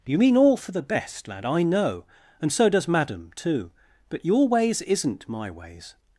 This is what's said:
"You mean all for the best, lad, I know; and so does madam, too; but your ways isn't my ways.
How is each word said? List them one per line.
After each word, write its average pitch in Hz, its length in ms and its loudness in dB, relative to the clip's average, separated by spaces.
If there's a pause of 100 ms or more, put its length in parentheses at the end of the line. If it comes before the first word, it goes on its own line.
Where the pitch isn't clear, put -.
"You 135 120 -2
mean 247 180 6
all 269 220 6
for - 140 -12
the 180 100 -4
best, - 460 -6
lad, 98 180 -10
I 160 180 2
know; 170 420 0 (360)
and 151 100 -2
so 226 180 4
does 185 180 0
madam, 123 480 -2
too; 127 360 -4 (380)
but - 160 -10
your 240 240 4
ways 226 340 0
isn't 156 460 -2
my 110 220 -8
ways. 85 460 -18 (220)